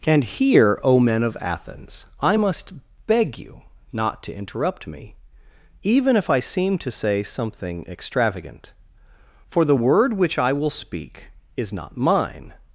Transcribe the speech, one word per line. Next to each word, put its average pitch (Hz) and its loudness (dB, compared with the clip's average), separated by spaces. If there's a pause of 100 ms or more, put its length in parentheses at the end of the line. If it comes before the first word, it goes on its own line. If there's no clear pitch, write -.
And 156 4
here, 135 4
O 127 6
men 113 4
of 117 -2
Athens, - -10 (140)
I 175 2
must 202 -2 (340)
beg 220 0
you - -18 (280)
not 110 -4
to - -10
interrupt 113 -6
me, 80 -14 (680)
even 247 2
if 185 0
I 139 4
seem 185 -2
to - -6
say 104 0
something 95 -6
extravagant. 90 -4 (720)
For 165 2
the 143 4
word 165 4
which 185 0
I 131 0
will 143 0
speak - -10 (280)
is 104 -4
not 82 -10
mine. 123 -2 (180)